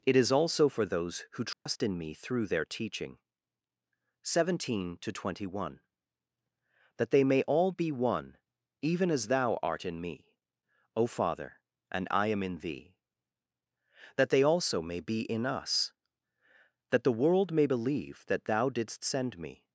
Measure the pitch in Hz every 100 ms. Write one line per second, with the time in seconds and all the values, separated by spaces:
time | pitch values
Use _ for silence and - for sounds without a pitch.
0 | - 131 113 135 165 - 147 - 98 87
1 | 87 - - - 113 - 151 - 113 87
2 | 78 76 - 123 101 82 76 - 110 -
3 | 71 64 _ _ _ _ _ _ _ _
4 | _ _ - 170 170 175 - 107 90 85
5 | - - 101 85 98 85 82 69 _ _
6 | _ _ _ _ _ _ _ _ _ -
7 | 117 143 135 135 - 147 185 180 165 135
8 | 123 87 67 - _ _ _ _ 151 170
9 | 185 143 107 131 123 95 82 80 92 82
10 | 85 78 _ _ _ _ _ _ _ -
11 | 120 - 92 78 69 - _ _ _ 92
12 | 90 95 107 104 95 85 85 67 73 _
13 | _ _ _ _ _ _ _ _ _ _
14 | - - 131 135 139 175 - 95 82 87
15 | 85 110 - 113 127 139 - - - _
16 | _ _ _ _ _ _ _ _ _ 123
17 | 139 110 151 185 190 160 143 127 117 143
18 | 71 71 - 95 - 110 131 120 107 -
19 | - 139 127 85 76 65 _